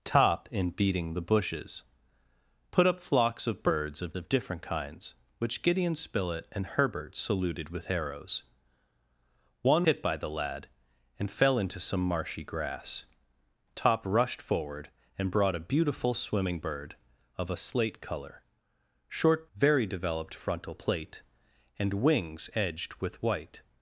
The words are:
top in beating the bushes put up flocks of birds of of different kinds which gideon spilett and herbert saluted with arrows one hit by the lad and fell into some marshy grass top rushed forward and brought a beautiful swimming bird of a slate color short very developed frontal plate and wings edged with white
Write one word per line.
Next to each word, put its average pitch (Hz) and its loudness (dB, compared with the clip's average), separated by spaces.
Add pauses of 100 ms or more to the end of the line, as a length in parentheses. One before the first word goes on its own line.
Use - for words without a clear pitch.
top 113 4
in 92 0
beating 87 2
the 87 -2
bushes 101 0 (880)
put 180 6
up 180 2
flocks 117 2
of 107 -4
birds 76 0
of 85 -6
of 90 -6
different 92 0
kinds 76 -6 (220)
which - -2
gideon 175 2
spilett 87 -2
and 98 -2
herbert 90 -2
saluted 85 -2
with 85 -8
arrows 73 -4 (1160)
one 165 6
hit 165 2
by 80 0
the 78 -6
lad 73 -6 (500)
and 104 -2
fell 135 2
into 92 -2
some 92 0
marshy 87 -2
grass 73 -6 (680)
top 113 2
rushed 113 2
forward 73 -4 (300)
and 95 0
brought 95 2
a 82 -6
beautiful 139 0
swimming 95 0
bird 76 -8 (420)
of 90 -2
a 92 -2
slate - 0
color - -8 (640)
short 160 2
very 139 4
developed 85 -2
frontal 82 -4
plate - -4 (580)
and 101 2
wings 98 0
edged 90 -4
with - -6
white 98 -4 (200)